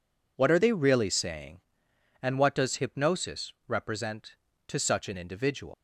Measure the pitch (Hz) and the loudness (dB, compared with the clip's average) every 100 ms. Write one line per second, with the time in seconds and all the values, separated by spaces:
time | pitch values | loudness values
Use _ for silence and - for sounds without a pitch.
0 | _ _ _ - 135 170 226 208 139 127 | _ _ _ 2 4 6 4 4 4 4
1 | 98 - 92 78 69 85 _ _ _ _ | 2 -2 -4 -8 -12 -18 _ _ _ _
2 | _ _ 131 131 139 - 131 - 131 - | _ _ -4 4 4 4 -2 -2 -4 0
3 | 147 185 - 71 - _ - 107 - 107 | 0 0 -6 -10 -12 _ -4 -4 -4 -6
4 | 110 107 - _ _ _ - 143 - 104 | -6 -8 -14 _ _ _ -8 -4 0 0
5 | - 92 90 95 135 135 - - | -2 -10 -8 -2 -2 -4 -14 -16